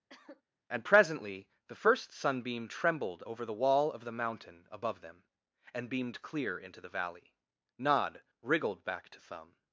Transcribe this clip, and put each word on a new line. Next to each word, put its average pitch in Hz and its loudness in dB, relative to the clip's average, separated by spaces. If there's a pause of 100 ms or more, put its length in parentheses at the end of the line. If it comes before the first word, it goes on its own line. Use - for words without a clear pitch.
(680)
And 117 -4
presently 151 6 (200)
the 117 -12
first - 2
sunbeam 120 -2
trembled 127 -2
over 113 -8
the 107 -6
wall 139 4
of 117 -12
the 117 -8
mountain 107 -6
above 104 -6
them, 85 -18 (500)
and 120 -6
beamed 123 -4
clear 110 -4
into 92 -14
the 90 -14
valley. 90 -8 (440)
Nod 123 0 (200)
wriggled 120 0
back 90 -6
to - -20
Thumb. 82 -14 (180)